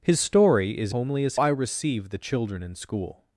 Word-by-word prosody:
His 170 Hz, -3 st, +3 dB
story 110 Hz, -, +4 dB
is 110 Hz, 0 st, -4 dB
homely 135 Hz, +4 st, -2 dB
as 135 Hz, -1 st, -2 dB
I 150 Hz, -, +4 dB
RECEIVE 130 Hz, -5 st, -2 dB
THE 100 Hz, -, -7 dB
CHILDREN 105 Hz, -6 st, -5 dB
IN 90 Hz, 0 st, -12 dB
SCHOOL. 90 Hz, 0 st, -9 dB
115 Hz, 195 wpm, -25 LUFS, 100-140 Hz, -, story